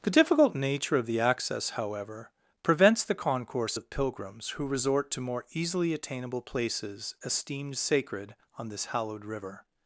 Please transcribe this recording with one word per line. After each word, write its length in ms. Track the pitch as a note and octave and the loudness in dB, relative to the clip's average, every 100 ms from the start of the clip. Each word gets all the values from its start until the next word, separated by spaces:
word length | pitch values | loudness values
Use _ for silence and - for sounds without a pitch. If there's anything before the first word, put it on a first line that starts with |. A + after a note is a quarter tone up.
The 80 | - | 6
difficult 440 | A#3+ D#4 C#4+ C#4 | 6 6 6 6
nature 400 | C#3 C3+ C#3 - | 4 -2 -2 2
of 100 | C#3+ | 0
the 140 | A#2 A2+ | 2 2
access, 520 | A#2 B2+ - G#2+ - | 4 2 -2 -6 -4
however, 600 | - G#2+ G#2 G2+ A2 - _ _ _ | -4 -4 -4 -8 -12 -16 _ _ _
prevents 400 | - D#3 G3 A3+ | 0 6 6 6
the 100 | - | -2
concourse 640 | F#3+ D#3 B2+ A#2 B2+ A2+ | -2 0 -2 -2 -2 -2
of 160 | A#2 - | -4 -6
pilgrims 600 | - C3+ - G2 A2+ - | -2 -2 -2 -12 -10 -10
who 160 | - C#3+ | -6 -4
resort 420 | C3+ C3 C#3 C#3 | 0 2 2 0
to 100 | - | -4
more 240 | B2+ B2 - | -4 -4 -4
easily 420 | D#3+ E3+ F3+ E3+ | -4 -2 0 0
attainable 480 | D3+ - B2+ B2 B2 | -2 -6 -8 -4 -6
places 720 | - C3 A#2 - G#2 G2+ - - | -4 -2 -2 -2 -6 -8 -12 -10
esteemed 540 | B2+ - - C#3 C#3+ C3 | -4 -4 -4 -8 -6 -6
sacred 560 | - D3 C3+ G2 G2+ - _ - | 2 2 2 -8 -8 -16 _ -10
on 100 | A2+ | -8
this 160 | G#2 | -6
hallowed 400 | - A#2+ A2 G#2+ | -4 -2 -4 -6
river. 400 | G#2 G#2+ G2 G2 _ _ | -8 -8 -8 -12 _ _